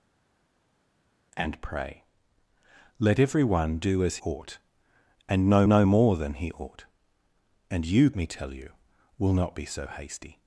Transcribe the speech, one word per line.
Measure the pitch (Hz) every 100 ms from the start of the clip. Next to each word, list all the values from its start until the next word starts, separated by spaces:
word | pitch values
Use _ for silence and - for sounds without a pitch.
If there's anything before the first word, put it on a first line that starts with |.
| _ _ _ _ _ _ _ _ _ _ _ _ _ -
and | 80 -
pray | - 76 67 - _ _ _ _ _ _ _ _ _ _
let | 107 104
every | 139 160
one | 127 87 80 80
do | 98 95
as | 90 -
ought! | - 69 - - _ _ _ _ _ _ -
and | 95 95
no | 101 101
no | 104 98
more | 101 120 85
than | 73
he | 71 82
ought; | - 65 - - _ _ _ _ _ _ _ _
and | 90 80
you, | 104 143
Me | 101 80
tell | - 69
you, | 67 65 _ _ _ _ -
will | 98
not | 92 87
be | -
so | 73 - 69
hasty. | - 71 - 71 _